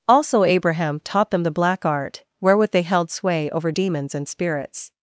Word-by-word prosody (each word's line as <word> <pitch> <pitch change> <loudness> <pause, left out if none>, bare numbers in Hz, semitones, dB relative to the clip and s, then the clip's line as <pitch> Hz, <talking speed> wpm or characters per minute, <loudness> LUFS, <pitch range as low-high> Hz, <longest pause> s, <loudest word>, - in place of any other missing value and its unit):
Also 250 -3 +5
Abraham 170 -4 +1
taught 205 +5 0
them 185 -3 0
the 165 - -1
black 175 +3 0
art, 145 -3 -3 0.2
wherewith 200 +3 +4
they 180 - +3
held 175 -1 0
sway 160 -6 -2
over 165 0 -2
demons 155 -5 -3
and 145 0 -6
spirits. 160 -7 -6
175 Hz, 175 wpm, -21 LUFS, 155-190 Hz, 0.2 s, Also